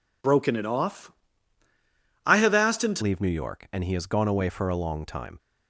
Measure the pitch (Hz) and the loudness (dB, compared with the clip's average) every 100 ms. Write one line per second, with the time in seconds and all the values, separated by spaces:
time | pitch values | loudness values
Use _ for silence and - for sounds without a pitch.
0 | _ _ 139 143 139 113 107 123 185 - | _ _ 2 4 2 -2 -2 -2 -4 -6
1 | - _ _ _ _ _ _ _ _ _ | -20 _ _ _ _ _ _ _ _ _
2 | _ _ - 196 220 208 220 220 226 196 | _ _ 4 4 6 4 2 0 -2 0
3 | 104 90 95 82 60 - - 95 87 90 | -2 0 -2 -2 -6 -10 -10 -6 -2 -4
4 | 87 107 104 98 92 - 95 87 85 78 | -2 0 0 0 -2 -2 -4 -2 -4 -6
5 | 78 67 60 82 _ _ | -8 -10 -12 -16 _ _